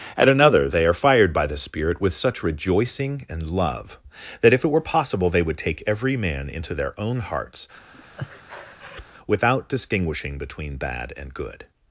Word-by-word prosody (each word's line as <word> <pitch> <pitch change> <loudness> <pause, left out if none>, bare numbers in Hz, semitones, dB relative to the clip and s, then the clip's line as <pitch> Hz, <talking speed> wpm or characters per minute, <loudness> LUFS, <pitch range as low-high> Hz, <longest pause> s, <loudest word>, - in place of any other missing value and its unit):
At - - +7
another 135 - +6
they 80 +4 +1
are 85 - +3
fired 135 -6 +5
by 75 - 0
the 75 0 -7
Spirit 80 +5 -3
with 100 -3 +1
such - - +1
rejoicing 120 - 0
and 80 0 -9
love, 90 +1 -4 0.4
that 115 - +8
if 130 - +2
it 165 - +1
were 160 +2 +3
possible 140 - +1
they 85 0 +2
would 80 -2 -5
take - - -4
every 130 +6 -1
man 75 - -5
into - - -8
their - - -6
own 115 +4 -4
hearts, 110 - -4 1.6
without 120 +4 +1
distinguishing 85 - -2
between 75 -2 -10
bad 60 -1 -8
and 70 -2 -15
good. - - -12
90 Hz, 165 wpm, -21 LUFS, 75-125 Hz, 1.6 s, that